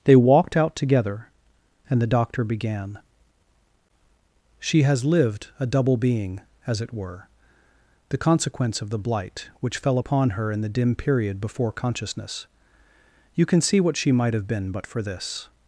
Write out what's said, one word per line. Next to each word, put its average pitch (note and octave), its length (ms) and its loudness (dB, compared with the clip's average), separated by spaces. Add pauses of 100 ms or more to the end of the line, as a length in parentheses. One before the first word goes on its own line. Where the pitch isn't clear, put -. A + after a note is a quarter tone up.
They C#3 100 10
walked C3 420 6
out D#3+ 180 0
together, A#2 520 0 (600)
and B2 120 2
the A#2 60 0
Doctor A#2+ 360 0
began: G#2+ 540 -6 (1600)
"She - 220 2
has C3+ 240 2
lived C#3 440 2 (100)
a C3+ 80 -2
double C3 280 2
being, A2+ 460 -2 (240)
as A2+ 160 -4
it A2+ 100 -10
were, F#2+ 360 -10 (840)
the C3+ 80 -4
consequence C#3 640 0
of G#2+ 80 -8
the A2+ 80 -4
blight G#2 520 -6 (100)
which B2 180 -4
fell B2+ 220 0
upon C3 340 0
her G#2+ 220 -4
in G#2+ 80 -4
the G#2+ 80 -4
dim A#2+ 260 0
period G#2 460 -2
before A2+ 320 -4
consciousness. - 760 -8 (880)
You E3 100 4
can E3+ 160 4
see G3 200 2
what E3+ 160 0
she C#3 160 2
might A#2+ 220 2
have G2+ 120 -4
been G2+ 240 -4
but F#2 160 -8
for A2+ 160 -8
this. - 460 -10 (180)